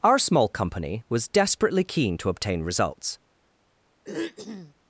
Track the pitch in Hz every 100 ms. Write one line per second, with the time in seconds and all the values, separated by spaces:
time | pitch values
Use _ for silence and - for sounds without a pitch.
0 | 214 262 - 160 110 - 92 98 76 107
1 | - 120 - 202 196 - 214 185 180 -
2 | 113 85 98 90 101 87 82 90 90 -
3 | - - _ _ _ _ _ _ _ _
4 | - - 339 - 208 208 156 _